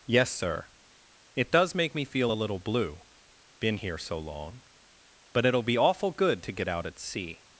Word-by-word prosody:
"Yes, 125 +1 +5
sir, - - -3 0.7
it 125 -2 0
does 175 +2 +6
make 165 -3 +2
me 145 -3 -2
feel 125 -4 +1
a 110 -1 0
little 105 -3 -2
blue, 105 -5 -2 0.6
been 110 -1 +1
here 95 -5 -6
so 80 - -6
long. 80 +9 -11 0.7
But 120 0 +3
it'll 125 -1 +4
be 120 +1 +2
awful 190 - +4
good 175 - +2
to - - -6
get - - -4
out 85 -2 -2
at - - -9
sea." 80 -2 -7
120 Hz, 190 wpm, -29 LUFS, 90-130 Hz, 0.7 s, does